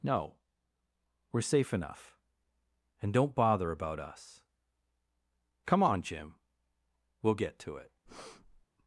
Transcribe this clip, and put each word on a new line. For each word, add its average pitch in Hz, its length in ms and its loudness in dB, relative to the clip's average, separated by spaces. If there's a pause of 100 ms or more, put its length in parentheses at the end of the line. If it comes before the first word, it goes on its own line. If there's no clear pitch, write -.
No! 110 340 -2 (920)
we're 120 100 0
safe 135 340 2
enough. - 420 -8 (840)
and 104 120 -2
don't 131 200 2
bother 104 380 4
about 78 260 -6
us. - 460 -14 (1200)
Come 190 180 4
on, 107 200 2
Jim 78 340 -12 (880)
we'll 110 160 4
get 92 220 -4
to 78 160 -10
it." - 160 -18 (960)